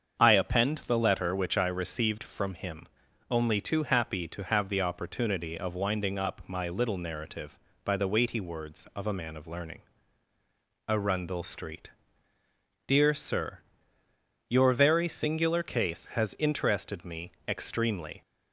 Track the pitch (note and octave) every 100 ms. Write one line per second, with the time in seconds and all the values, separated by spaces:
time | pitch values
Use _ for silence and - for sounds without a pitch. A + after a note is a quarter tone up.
0 | _ - A#2 G#2 - A#2+ B2 D#3 - A#2
1 | A2+ F#2+ F2 F#2+ F2+ G#2 F2+ F2+ F2+ -
2 | A2 G#2+ - - G2 F2+ F#2 D#2+ - _
3 | _ _ _ A#2+ A#2 G#2 - D#3 D3 B2+
4 | A#2 F#2 E2 - F#2+ G#2+ F#2+ G2 F2+ -
5 | F2 - A#2 F#2+ E2 E2 F#2 F2+ G2 G#2+
6 | G2+ G2 F#2+ - - F#2+ F2 F#2 A#2+ F#2+
7 | E2+ D#2 D#2 E2 D2+ - _ _ - G2
8 | F#2+ G#2+ A#2+ A2+ F2+ D#2+ D#2 - - -
9 | G2+ F#2+ D#2+ D#2 D#2+ E2+ E2 - _ _
10 | _ _ _ _ _ _ _ _ - G#2+
11 | G2+ F#2 F2 F2+ E2 - D#2+ D#2 - _
12 | _ _ _ _ _ _ _ _ - C#3
13 | D3 D3 - G2+ E2 - _ _ _ _
14 | _ _ _ _ _ B2 C3 B2 C#3+ E3
15 | E3+ - D3+ D#3+ D#3+ E3+ E3 B2 F#2 E2
16 | - - A2 - D3+ D3 B2+ G2+ - F#2+
17 | F2 E2 E2 _ - G2+ - - A2+ F#2+
18 | D#2 E2+ _ _ _